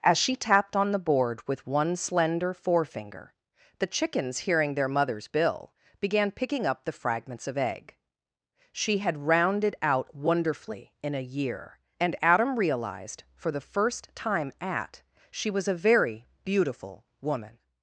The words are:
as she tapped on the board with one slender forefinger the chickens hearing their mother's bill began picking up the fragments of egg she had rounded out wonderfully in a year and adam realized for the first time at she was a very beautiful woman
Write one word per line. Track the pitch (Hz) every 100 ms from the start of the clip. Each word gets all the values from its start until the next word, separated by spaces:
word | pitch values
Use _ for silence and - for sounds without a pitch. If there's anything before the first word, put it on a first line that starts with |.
as | 165 -
she | -
tapped | 254 220 202 -
on | 196 202
the | 202
board | 170 139 120 113 -
with | 135 -
one | 143 156
slender | 175 - 180 160 170 180
forefinger | 180 - 170 156 - 104 101 - _ _ _ _ _
the |
chickens | 190 - 320 269 127 127
hearing | - 165 147
their | 143 135
mother's | 139 139 107
bill | - 147 160 95 - _ _ _
began | 202 208 202
picking | - 254 285
up | 170 131
the | -
fragments | - 123 117 123 120 -
of | 131
egg | 123 95 - _ _ _ _ _ _ _ _
she | - - 202
had | 202 151
rounded | 143 165 180 202 208 -
out | 156 131 -
wonderfully | 143 151 170 160 147 - 104 - _
in | 147
a | 143
year | 127 135 135 98 - - _ _
and | 175 -
adam | 170 180 254 247
realized | 175 127 110 95 92 - _
for | _ 170
the | 143
first | - 202 220 - -
time | - 226 190 139 -
at | 190 139 - - _ _ _
she | - 214
was | 196 190
a |
very | 175 202 233 139 110 - _
beautiful | 190 196 151 - 98 92 _ _
woman | 139 131 107 113 _ _